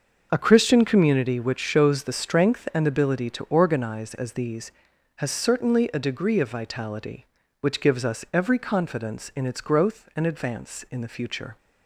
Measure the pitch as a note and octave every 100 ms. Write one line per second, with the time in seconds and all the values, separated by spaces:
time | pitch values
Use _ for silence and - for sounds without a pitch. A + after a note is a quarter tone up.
0 | _ _ _ D3+ - A3 - B3 A3+ G#3
1 | D#3 C3+ B2+ B2 A#2+ C3 - D#3 D3 C#3
2 | - - - E3 F#3+ B3 - D#3+ D#3 C#3
3 | C#3+ C3 A#2+ - - D3+ F3+ D3+ A#2 A2
4 | A2 - A#2+ - A#2+ A2+ - _ _ _
5 | _ - C#3+ - - B3 A#3+ A#3 A#3+ D3+
6 | C3+ B2+ G3 G#3+ A#2+ A#2+ A2+ - A2 G#2+
7 | A2 A#2+ _ _ _ _ C#3+ - D3 B2+
8 | A#2+ A2+ - E3+ F#3 B3+ - G3 E3+ A#2+
9 | A2+ A2+ - - B2+ - - D3+ G3+ -
10 | _ - E3 D3+ B2+ A#2 C3 - - B2+
11 | A#2 - A#2+ - - A2+ _ _